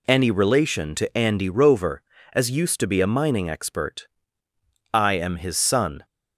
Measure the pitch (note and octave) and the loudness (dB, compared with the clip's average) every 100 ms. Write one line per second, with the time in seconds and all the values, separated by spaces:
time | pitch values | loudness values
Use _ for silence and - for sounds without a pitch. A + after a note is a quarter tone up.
0 | - C3 B2+ G2 G2 C3+ D#3 - D2+ D#2 | 2 2 2 2 4 4 2 -4 -6 -4
1 | G#2+ A2+ A2+ G#2 F#2+ F#2+ D3 A#2 F2 C#2 | -4 0 0 0 -2 4 4 4 0 -6
2 | _ - - - A#2+ C3+ E3+ - G#2+ F#2+ | _ -20 -6 -4 -2 -2 -2 -2 0 0
3 | F#2+ A#2+ D#3 A2+ E2+ D#2 - F#2 D2 - | 0 0 0 -2 -4 -6 -8 -6 -8 -10
4 | - _ _ _ _ _ _ _ _ A2 | -20 _ _ _ _ _ _ _ _ 0
5 | G#2 F#2+ F2+ E2+ F#2 E2 - B2+ F2+ C#2 | 2 0 -2 -4 -6 -4 0 0 -2 -6
6 | _ _ _ | _ _ _